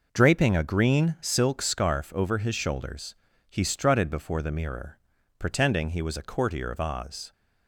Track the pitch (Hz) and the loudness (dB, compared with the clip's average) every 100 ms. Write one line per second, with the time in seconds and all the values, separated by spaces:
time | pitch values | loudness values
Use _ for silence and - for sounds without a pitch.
0 | _ - 127 165 139 87 80 95 120 143 | _ 6 6 6 4 2 2 2 4 4
1 | 165 156 - - 127 135 - - 92 71 | 2 -2 -2 2 2 0 -6 0 0 0
2 | - - 92 110 113 113 87 67 65 - | -4 -4 0 0 -2 -2 -4 -4 -8 -12
3 | - - _ _ _ - 92 - 139 127 | -14 -18 _ _ _ -2 -2 2 2 4
4 | 80 78 - 82 76 78 78 62 - - | 2 -2 -4 -4 -2 -4 -4 -6 -12 -16
5 | _ _ _ _ 92 - 139 92 78 85 | _ _ _ _ -6 0 2 2 0 -2
6 | 80 73 - - 123 76 60 - 80 65 | -4 -6 -8 -4 -2 -2 -6 -4 -4 -6
7 | 64 - - _ _ _ | -10 -14 -18 _ _ _